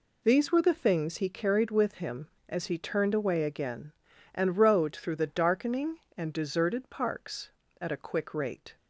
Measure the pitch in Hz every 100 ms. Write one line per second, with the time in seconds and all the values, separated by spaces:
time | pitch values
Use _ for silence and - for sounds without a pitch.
0 | _ _ 220 269 294 339 349 311 220 170
1 | 151 - 190 - 202 202 226 214 208 -
2 | 143 123 151 _ - 175 - 170 - 208
3 | 202 214 202 170 151 147 135 117 151 _
4 | _ - - - 190 180 220 202 156 -
5 | - 156 156 - 170 180 240 254 302 320
6 | _ - 160 160 151 170 170 240 - -
7 | 254 - - - - _ _ _ 170 143
8 | - 165 - 156 135 - - _